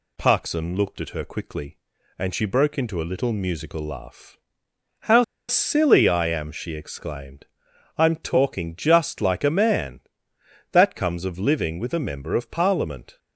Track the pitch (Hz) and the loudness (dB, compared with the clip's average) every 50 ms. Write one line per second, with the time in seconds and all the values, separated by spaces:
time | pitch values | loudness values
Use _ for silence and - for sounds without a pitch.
0 | _ _ _ - - 131 113 - - - - 82 82 85 90 95 101 - _ - | _ _ _ 0 2 2 2 2 0 -6 -6 -4 -4 -2 0 0 0 -2 _ -8
1 | 82 - - 82 73 - - - - _ - 80 73 73 - _ _ _ _ _ | -8 -6 -6 -8 -8 -6 -8 -8 -8 _ -8 -8 -8 -8 -12 _ _ _ _ _
2 | _ _ _ - 98 92 - - 110 98 98 127 143 147 - - 127 110 98 85 | _ _ _ -6 -4 -4 -2 -2 -2 0 2 2 2 2 0 -4 -4 -2 -2 -4
3 | 80 85 92 - 123 120 110 104 95 92 85 76 78 73 - 80 76 76 71 60 | -4 -4 -4 -2 -2 -2 0 0 -2 -2 -2 -4 -6 -8 -6 -6 -6 -6 -6 -8
4 | 57 58 - - - - - _ _ _ _ _ _ _ _ _ _ _ _ _ | -10 -14 -18 -20 -20 -20 -20 _ _ _ _ _ _ _ _ _ _ _ _ _
5 | - - 220 247 240 _ _ _ _ - - - - - - 294 311 294 226 151 | 2 4 4 4 4 _ _ _ _ -4 -4 -4 -2 0 2 2 6 6 6 6
6 | 113 95 87 87 85 82 82 78 76 78 78 - - 85 78 76 76 - - - | 6 4 4 4 2 0 0 -2 -4 -6 -8 -8 -8 -6 -6 -8 -8 -12 -14 -8
7 | - 85 73 71 69 67 69 71 - _ _ _ _ _ _ _ _ _ _ - | -8 -6 -6 -6 -10 -12 -16 -20 -20 _ _ _ _ _ _ _ _ _ _ 2
8 | 160 160 165 - - - - 127 135 - - - 85 82 85 - - 147 165 170 | 2 2 2 -2 -4 0 2 2 2 2 0 -6 -6 -6 -8 -4 4 4 4 4
9 | 156 - - - - 92 92 - - 143 156 185 214 233 196 104 73 67 62 64 | 4 0 -6 0 0 0 0 2 0 0 2 2 2 2 0 -2 -4 -6 -10 -16
10 | _ _ _ _ _ _ _ _ _ _ _ _ _ _ - 175 196 - - - | _ _ _ _ _ _ _ _ _ _ _ _ _ _ 4 4 4 4 0 -2
11 | 101 87 87 85 87 95 85 90 98 131 156 123 95 80 82 85 107 131 - 170 | -2 -2 -2 -2 -4 -4 -4 -2 0 0 0 0 -2 -4 -2 -4 -4 -4 -4 -2
12 | 139 85 71 69 69 78 95 120 - _ - 165 175 196 196 160 101 78 73 62 | -2 -4 -6 -6 -4 -2 -2 -2 -2 _ -4 -2 0 0 2 0 -2 -4 -4 -10
13 | 58 - - _ _ _ _ | -10 -18 -20 _ _ _ _